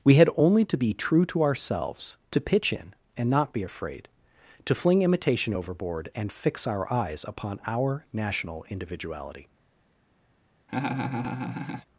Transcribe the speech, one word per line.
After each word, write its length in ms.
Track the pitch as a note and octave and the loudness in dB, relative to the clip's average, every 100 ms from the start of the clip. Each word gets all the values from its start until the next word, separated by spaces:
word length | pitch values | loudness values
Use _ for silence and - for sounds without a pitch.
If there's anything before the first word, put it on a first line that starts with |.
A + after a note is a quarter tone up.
We 120 | C#3 | 8
had 140 | C#3 E3 | 8 8
only 300 | - D#3+ G#3+ | 6 4 6
to 120 | A3 C#3+ | 2 2
be 180 | A#2+ | 0
true 300 | G#2 - D#3+ F3+ | 0 2 4 4
to 160 | E3+ | 2
ourselves, 720 | D3 C3+ - F#2 C2+ - - - _ | 0 0 0 -2 -4 -6 -10 -10 _
to 100 | - | -2
pitch 320 | - G3+ - | 2 0 0
in 220 | - F#2 - _ - | -4 -10 -20 _ -4
and 120 | A#2+ | 0
not 240 | C3+ C#3+ | 2 0
be 100 | A2+ | -4
afraid, 440 | F#2 - D#2+ C2+ - _ _ _ - - | -6 -6 -8 -8 -16 _ _ _ -20 -12
to 120 | - | -2
fling 260 | B2+ F3 F#3 | 2 4 4
Imitation 520 | F3+ F3 - B2 - | 4 2 2 0 0
overboard 600 | F#2 F2+ F2+ F2+ E2 F2+ | -4 -6 -6 -6 -6 -6
and 180 | - G#2 | -6 -6
fix 360 | - D#3 - C3 | -2 -2 0 -2
our 240 | G2+ - | -2 -2
eyes 320 | B2 F#2 D2+ - | -2 -2 -4 -8
upon 320 | - G#2 G2+ - | -6 -8 -6 -4
our 400 | A#2 C3+ C#3+ _ | -2 -2 -4 _
National 500 | A2 G#2+ F#2+ F2 D#2+ - | -4 -4 -4 -6 -10 -10
Individuality. 760 | G2+ F2 F2 E2 D2+ C#2+ C#2 - _ _ _ _ _ _ _ _ _ _ _ _ B2 C#3 B2+ - B2+ B2 B2+ A#2+ B2 - - _ | -10 -8 -8 -8 -10 -12 -14 -20 _ _ _ _ _ _ _ _ _ _ _ _ -6 -4 -4 -4 -4 -6 -6 -8 -8 -10 -12 _